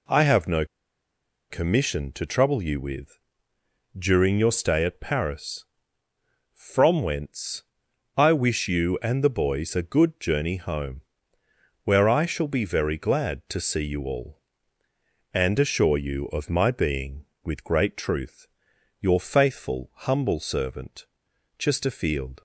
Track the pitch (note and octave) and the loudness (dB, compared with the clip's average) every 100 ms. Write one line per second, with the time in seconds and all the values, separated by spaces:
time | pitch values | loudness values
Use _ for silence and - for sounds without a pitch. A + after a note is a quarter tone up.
0 | - C3+ D3 A2+ F#2 D#2+ D#2 _ _ _ | 2 2 6 4 4 0 -2 _ _ _
1 | _ _ _ _ _ - E2+ A2+ C#3 E2 | _ _ _ _ _ -4 2 2 0 -4
2 | C#2 - D#2 - C#3 C3+ E2 C#2+ C#2 C2 | -6 -8 -4 2 2 2 -2 -4 -4 -8
3 | C#2 _ _ _ _ _ _ _ _ F#2+ | -12 _ _ _ _ _ _ _ _ -8
4 | F#2 F#2 F#2+ G2+ A2+ - - D#2+ E2 _ | 2 4 4 4 2 0 0 0 0 _
5 | - C#3 D#2+ C#2 - - _ _ _ _ | -4 -2 -2 -6 -12 -16 _ _ _ _
6 | _ _ _ _ _ _ - - D3 F3 | _ _ _ _ _ _ -6 2 4 4
7 | F2+ C#2+ D2+ - - - _ _ _ _ | -2 -4 -6 -12 -12 -12 _ _ _ _
8 | _ - D3+ D#3 B2 A2 - F2 E2+ F2+ | _ 2 4 4 2 0 0 0 0 0
9 | A2 C3 C#3 A#2 D2 C#2 E2 F#2 E2+ D3 | -2 0 0 2 0 0 -2 -4 0 2
10 | E3 - - D2 D#2+ F#2 F2+ D#2 C#2 C2+ | 2 0 -2 0 0 -4 -6 -6 -6 -10
11 | _ _ _ _ _ _ _ _ - G2 | _ _ _ _ _ _ _ _ 2 4
12 | G#2 B2+ E3 - D3+ C#3 G2 E2+ D2+ D#2+ | 6 4 0 -2 -2 -2 0 0 0 -2
13 | G#2+ C#3+ A#2 C#2 _ F2+ - D#2+ D2+ C#2+ | 0 0 -2 -6 _ -6 -4 -4 -2 -4
14 | C2+ B1+ A#1+ - _ _ _ _ _ _ | -4 -6 -8 -18 _ _ _ _ _ _
15 | _ _ _ F#2+ F2+ G#2+ C#3+ - F2 D2 | _ _ _ 0 2 2 0 2 2 2
16 | C#2+ C#2 C#2+ D2+ D2+ E2+ G#2+ - D#2+ C#2 | -2 -6 -4 -6 -2 0 0 2 -2 -2
17 | C2+ C#2 - _ - D2+ - D#2+ G2 - | -6 -12 -16 _ -8 -8 0 2 2 -2
18 | - D#2 B1 _ _ _ _ _ _ _ | -4 -4 -4 _ _ _ _ _ _ _
19 | F#2+ F2+ - C#3 C#3 - - C2 - _ | 0 0 2 2 2 0 -8 -8 -8 _
20 | - C#3 B2 D#2 - D2 C2 C#2 B1+ - | -2 0 0 -2 -2 -4 -4 -6 -14 -18
21 | _ _ _ _ _ _ - C#3 C3+ - | _ _ _ _ _ _ -4 -2 -6 -4
22 | D#2+ D2 C2 C2 | -2 -2 -6 -12